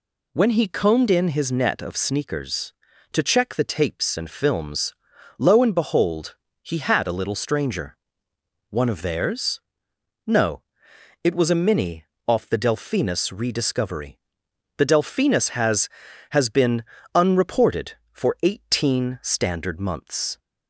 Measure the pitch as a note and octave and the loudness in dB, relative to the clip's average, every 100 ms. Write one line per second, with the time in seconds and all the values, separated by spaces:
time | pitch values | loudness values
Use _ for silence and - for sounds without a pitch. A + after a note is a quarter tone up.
0 | _ _ _ - G#3+ A3 G#3+ - G3+ A#3+ | _ _ _ 0 2 2 0 0 2 4
1 | A#3 F3 F3+ C#3+ C3 B2+ A#2+ - D#2 - | 4 2 2 0 -2 0 0 -2 -8 -6
2 | - C#3 C#3+ D2+ C2+ - - _ _ _ | -2 -2 -2 -8 -6 -8 -8 _ _ _
3 | _ - D3 B3 B3 - A3 - C3+ _ | _ -2 2 0 0 -2 -2 0 0 _
4 | - - E2 - C#3+ G2 D2+ D2 - _ | -6 -6 -8 -2 0 0 -4 -6 -8 _
5 | _ - - - C3+ A3 B3 F3 D3 D3 | _ -20 -20 0 4 6 4 0 0 0
6 | F#2 D#2+ D2+ _ _ _ - E3 C#3 G#3 | 0 -2 -10 _ _ _ -8 -6 0 0
7 | F#2+ F2+ F#2+ G#2 - D3 C#3 F2 C#2+ _ | 0 -4 -4 -6 -2 -2 -2 -4 -10 _
8 | _ _ _ _ _ _ _ G#2+ B2 F#2 | _ _ _ _ _ _ _ -2 0 -2
9 | F2+ E2 A#2 B3 - - _ _ _ _ | -4 -2 -2 -4 -6 -8 _ _ _ _
10 | _ _ - A3 F#2 C#2+ _ _ _ - | _ _ 0 0 0 -4 _ _ _ -20
11 | - _ E3+ E3+ D#3+ E3+ F#3 G3 F2 D#2+ | -20 _ -2 2 2 2 2 2 0 -6
12 | _ _ - A2+ _ A2 A#2 A2 - G#3+ | _ _ -2 -2 _ 0 0 -2 -2 -2
13 | G#2+ F2 - F#2 A#2+ A2+ - - G#2+ D#2+ | 0 -2 -6 -6 -6 -4 -4 -4 -4 -6
14 | C#2+ - _ _ _ _ _ - C#3 D#3 | -10 -16 _ _ _ _ _ -2 2 2
15 | D3 - C#4+ D#3 - B2 A2+ G#2 - - | 2 0 2 2 0 0 0 0 -4 -10
16 | - - - D3 A#2 C#3 B2 A#2 A2+ - | -20 -20 -2 0 0 2 2 0 -6 -20
17 | - F3 F#3 F#3 F3+ - G#3+ F2 C#2 - | 0 2 4 4 2 4 2 2 -8 -14
18 | _ - B2 - F3 G#3 _ - C#3+ B2+ | _ -2 -2 2 0 -2 _ 0 2 0
19 | B2 B2+ - - G2 E2+ F#2 E2+ G2 D#2 | -2 -6 -6 -2 -2 -2 -6 -4 -4 -4
20 | _ - - - _ _ | _ -8 -8 -10 _ _